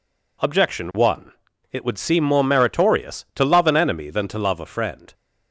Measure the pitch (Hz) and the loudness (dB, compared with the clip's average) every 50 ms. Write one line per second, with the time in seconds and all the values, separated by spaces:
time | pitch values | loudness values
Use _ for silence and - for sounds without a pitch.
0 | _ _ _ _ _ _ _ _ - 143 147 190 185 - - - 90 85 - 104 | _ _ _ _ _ _ _ _ -4 0 2 2 0 0 0 -8 -8 -6 0 2
1 | 117 113 80 - - - - _ _ _ _ _ _ _ - 131 - 120 113 - | 2 2 2 0 -8 -20 -20 _ _ _ _ _ _ _ -10 -4 -4 -4 -6 -4
2 | - - 165 175 151 143 143 143 135 135 139 135 123 117 - - 180 220 175 98 | -2 0 0 2 2 2 2 2 2 2 2 2 2 2 2 0 2 2 2 0
3 | 62 69 - - - _ _ - 135 139 170 175 170 160 147 156 175 139 90 80 | -2 -8 -14 -14 -18 _ _ -2 0 4 4 4 4 4 2 2 2 0 -2 -4
4 | 76 73 80 104 101 98 - 110 104 98 92 82 80 - - 117 113 98 69 - | -8 -6 -4 -4 -4 -4 -4 -4 -2 -2 -2 -4 -8 -10 -6 -6 -6 -6 -8 -12
5 | 85 - _ _ _ _ _ _ _ _ | -20 -20 _ _ _ _ _ _ _ _